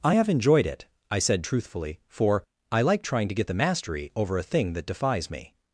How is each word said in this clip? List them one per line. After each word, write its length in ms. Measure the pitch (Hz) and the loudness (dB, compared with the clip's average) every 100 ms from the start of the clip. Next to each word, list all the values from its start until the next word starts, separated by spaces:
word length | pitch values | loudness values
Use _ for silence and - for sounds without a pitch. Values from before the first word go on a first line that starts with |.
"I 120 | 147 | 4
have 160 | 214 220 | 2 4
enjoyed 360 | 156 117 156 | 2 6 4
it," 220 | 85 69 - _ _ | 4 -6 -16 _ _
I 80 | 104 | -2
said 240 | - 98 | 0 0
truthfully, 560 | 80 127 - 90 78 90 _ | 0 -4 -4 -8 -8 -10 _
for 380 | - 107 101 - _ _ | 0 2 2 -2 _ _
I 120 | 113 | 0
like 200 | 135 202 | 2 0
trying 280 | - 127 101 | -2 -2 -2
to 40 | |
get 140 | 101 101 | -2 -2
the 80 | |
mastery 560 | 92 160 175 - 76 73 113 | 0 0 -2 -4 -8 -6 -4
over 200 | 98 95 | -2 -2
a 60 | |
thing 300 | 82 170 95 | 0 -2 0
that 140 | 85 - | -4 -6
defies 440 | 92 135 110 - | -4 -2 -2 -6
me. 240 | 71 - _ _ | -10 -14 _ _